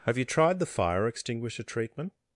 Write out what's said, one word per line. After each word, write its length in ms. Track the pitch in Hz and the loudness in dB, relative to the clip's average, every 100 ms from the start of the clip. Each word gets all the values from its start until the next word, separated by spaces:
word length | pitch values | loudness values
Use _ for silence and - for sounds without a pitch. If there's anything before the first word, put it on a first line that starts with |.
Have 120 | - 123 | 0 0
you 80 | |
tried 320 | 127 - 160 185 | 0 4 4 4
the 80 | |
fire 420 | 170 - 87 90 113 | -2 2 2 2 0
extinguisher 540 | - - 117 117 - | -2 -6 -4 -6 -8
treatment?" 520 | 113 120 113 - 180 _ _ | -6 -4 -4 -6 -10 _ _